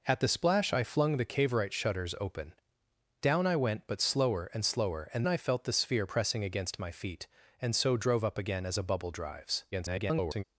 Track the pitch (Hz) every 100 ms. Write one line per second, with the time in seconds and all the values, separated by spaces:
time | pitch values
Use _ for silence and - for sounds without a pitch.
0 | - 131 123 - 175 196 196 131 117 -
1 | 151 143 117 - 139 120 101 - 110 92
2 | 87 - 98 - 76 - _ _ _ _
3 | _ _ 139 160 185 165 123 107 - 104
4 | - 139 131 95 87 113 104 - 101 80
5 | 78 120 131 170 - 127 - - - 120
6 | 98 117 104 113 101 98 92 - 87 -
7 | 98 82 - _ - _ 123 113 135 123
8 | 123 120 107 - 98 95 92 95 92 92
9 | 90 82 76 73 - - - 95 87 92
10 | 98 160 87 104 98